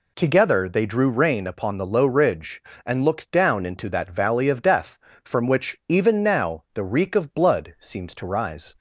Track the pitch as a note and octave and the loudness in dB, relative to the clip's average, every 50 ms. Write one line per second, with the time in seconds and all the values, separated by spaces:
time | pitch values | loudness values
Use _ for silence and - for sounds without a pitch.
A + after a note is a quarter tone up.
0 | _ _ _ - F3+ D3 B2+ F#3 A3 F3+ B2 F#2+ F#2 F#2 F2+ A2 A2+ G#2 A2 A#2+ | _ _ _ -2 0 4 4 4 4 4 2 0 0 0 -2 -2 -2 0 0 0
1 | C3+ C3+ A#2 A#2 D#3 E3+ C3 G#2 F#2 F2+ F2+ - - G#2+ G2+ F#2+ F#2+ F#2 G#2 A#2+ | 0 2 2 2 0 0 0 -2 -4 -8 -8 -6 -6 -4 -4 -4 -4 0 2 2
2 | C#3 C3+ B2 C#3 D3+ B2 F2+ D#2+ D#2 - - - _ - - - _ - B2 C3 | 2 4 4 2 2 2 0 -4 -10 -16 -16 -18 _ -20 -20 -14 _ -4 -2 0
3 | C3 D#3 D#3 - - _ - F3 F#3+ E3+ A#2+ G2+ F2+ F2+ F#2 - - G#2+ F#2+ F2 | 0 0 0 -2 -10 _ 0 2 2 2 0 0 -2 -6 -6 -6 -8 -4 -4 -4
4 | E2+ F2+ F2 F#2+ G2+ G#2+ A#2 B2 C3+ C#3 C#3 A#2+ - F#3+ F3+ G2 E2 - - _ | -4 -4 -2 -2 0 0 2 2 2 0 0 2 2 2 2 2 0 -8 -20 _
5 | _ - - _ _ - - B2 A#2+ B2+ C3 B2+ - - - _ _ - E3 F#3+ | _ -20 -20 _ _ -4 -2 -2 2 2 0 0 0 -6 -10 _ _ 0 0 4
6 | F3+ A3+ A3 G#3 G#3 G#3 G3 D3 G2+ E2 E2 E2 _ _ _ A2 G2 F#2 G#2 D3 | 4 2 2 2 0 0 0 0 0 -2 -6 -8 _ _ _ -6 -4 -2 0 0
7 | F#3+ F#3+ - G#3 E3 C#3 _ D3+ F3 F3+ A#2+ E2 D#2 - - _ - - - G2+ | 0 0 0 -4 -4 -2 _ 2 4 4 4 2 -2 -10 -20 _ -18 -10 -10 -10
8 | F2+ F2 - - G2+ F2+ F#2+ G#2+ A2+ F2+ D#2+ D#2 - - - _ | -10 -10 -12 -10 -8 -4 -4 -4 -4 -4 -8 -12 -14 -16 -18 _